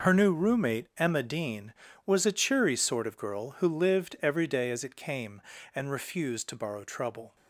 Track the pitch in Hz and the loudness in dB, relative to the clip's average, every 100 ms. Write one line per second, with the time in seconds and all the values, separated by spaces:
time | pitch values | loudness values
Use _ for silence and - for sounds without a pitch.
0 | 185 185 202 160 202 240 135 113 - - | 6 6 6 4 2 4 2 0 -4 0
1 | 165 156 120 156 156 107 104 - - - | 2 2 -2 -4 -4 -6 -12 -20 -20 -12
2 | - 196 214 190 - 269 202 120 - 120 | 2 4 4 2 2 2 2 2 0 0
3 | 110 - 104 101 123 - 180 156 180 190 | -4 -6 -6 -6 -8 0 0 2 2 2
4 | 180 - 151 156 160 131 123 120 127 - | -2 -2 0 0 0 0 0 -2 -8 -10
5 | - 135 110 101 - - - 139 139 135 | -8 -6 -8 -12 -18 -20 -10 -8 -4 -6
6 | - 180 143 113 - 120 107 104 101 - | -6 -4 -4 -4 -6 -8 -6 -8 -10 -6
7 | 120 113 117 _ | -6 -6 -18 _